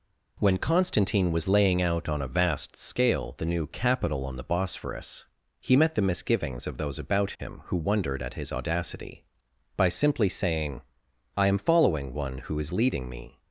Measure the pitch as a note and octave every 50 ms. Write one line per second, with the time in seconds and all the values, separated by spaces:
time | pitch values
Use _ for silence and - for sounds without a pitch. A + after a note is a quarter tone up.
0 | _ _ _ _ _ _ _ - G#2+ G2 F#2+ F#2 - B2+ D#3+ F3+ F#3 - - -
1 | G2 - - G2+ F#2 F2 D#2+ E2 E2 F#2+ G2 G#2 G2+ F#2+ F2+ F2+ F2+ F2 E2+ E2
2 | - - D2+ D2 C#2 C2 C2+ F2 F2+ F2 D2+ - - - - - - - - -
3 | B2+ B2 F#2 C#2+ A#1+ A#1 - - D#2+ E2 F2 E2+ D#2 - - - - B2 B2+ -
4 | - E2 - C2+ C2+ C2+ C2 B1+ - - F2 F2+ F#2+ F#2 - - - C2+ A1 A1
5 | - - - - - _ _ _ _ _ _ _ - - B2+ C3+ D#3 D#3+ - -
6 | G2+ F#2+ F2 - - - A#2 F#2+ - C#2 B1 B1+ - D#2 C2+ - D#2 C#2+ C#2+ D2+
7 | C#2+ - G2+ G2+ G2+ F#2+ - _ - G#1+ G1+ - - - F#2 F2 D#2 F#2 G#2+ G#2+
8 | E2 C#2+ C2+ C#2 B1+ B1+ - D#2+ D2 C2+ C#2+ B1 - D#2+ E2 F2 E2+ - - -
9 | - G1+ - - _ _ _ _ _ _ _ _ _ _ _ - F#2+ F2+ - -
10 | - D3 C#3+ - A2 F#2 - - - F2 E2 D#2+ D#2 D2 C2+ A#1+ - _ _ _
11 | _ _ _ _ _ _ _ G2+ G2 G2 G2 G2+ - - E3 E3+ D3+ G2+ D#2+ D2
12 | C#2 C2 B1 D2 C#2+ C2+ C2 C2 B1+ - D#2 D2+ D2+ D2 E2+ G2 A#2+ B2+ - C#2
13 | B1+ B1 B1 A#1+ A#1 A1+ _ _ _ _